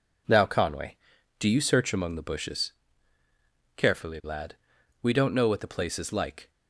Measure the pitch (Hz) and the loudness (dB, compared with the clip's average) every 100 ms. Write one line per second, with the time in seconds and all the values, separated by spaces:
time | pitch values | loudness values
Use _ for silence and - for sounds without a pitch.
0 | _ _ - 107 95 - 87 71 71 - | _ _ 4 6 6 2 0 -2 -12 -14
1 | _ _ _ _ 104 120 - 131 - 98 | _ _ _ _ 2 2 4 2 2 -4
2 | 87 80 80 80 - - - _ _ _ | -4 -6 -8 -8 -8 -6 -8 _ _ _
3 | _ _ _ _ _ _ _ - 120 92 | _ _ _ _ _ _ _ 0 2 2
4 | 82 80 76 76 76 - _ _ _ _ | -6 -10 -8 -8 -10 -16 _ _ _ _
5 | 120 123 135 123 117 101 - - 85 - | 0 2 0 2 0 0 -4 -6 -6 -6
6 | 82 101 76 - - _ | -6 -4 -4 -8 -20 _